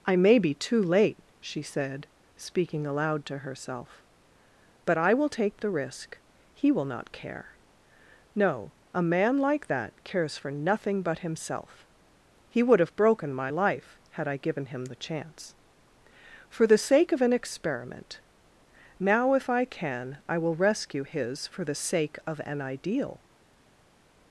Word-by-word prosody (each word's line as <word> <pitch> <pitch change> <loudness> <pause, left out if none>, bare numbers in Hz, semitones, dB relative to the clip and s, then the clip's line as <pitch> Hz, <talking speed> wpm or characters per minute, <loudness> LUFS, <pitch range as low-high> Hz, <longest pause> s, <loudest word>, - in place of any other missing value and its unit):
"I 195 - +4
may 200 +7 +8
be 160 -9 +2
too 230 - +1
late!" 195 +2 +3 0.2
she 155 - -7
said, 145 -1 -6 0.3
speaking 160 -5 -3
aloud 150 +1 -1
to 140 -1 -7
herself 135 -2 -11 0.8
"But 170 -2 +2
I 175 +6 +5
will 295 +5 +3
take 210 -6 -2
the 215 - -3
risk! 150 -8 -6 0.3
He 290 0 +3
will 265 - 0
not 125 -4 -8
care - - -13 0.8
no! - - +1 0.2
a 180 - +1
man 195 +10 +3
like 285 +2 +1
that - - -4
cares 165 -7 -2
for 140 - -8
nothing 195 +6 -1
but 165 -1 -2
himself. 165 -3 -8 0.6
He 235 0 +2
would 245 -4 +7
have 170 - +2
broken 210 -9 +3
my 130 +1 -4
life 180 +5 -1
(had 155 -3 -5
I 140 - -2
given 140 -1 -4
him 125 -2 -9
the 125 -1 -12
chance!) 160 +2 -9 0.9
for 225 -2 +3
the 215 -1 +9
sake 275 - +5
of 315 -6 +2
an 245 0 +5
experiment. 245 - -5 0.8
Now 220 +8 +4
if 265 -1 +2
I 245 0 +3
can 135 - -7
I 165 - 0
will 165 0 0
rescue 190 -6 +1
his 140 -2 -5
for 180 - -8
the 145 -4 -4
sake 155 -1 -1
of 160 -1 -5
an 145 -1 -6
ideal!" 140 - -4
170 Hz, 155 wpm, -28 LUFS, 145-215 Hz, 0.9 s, the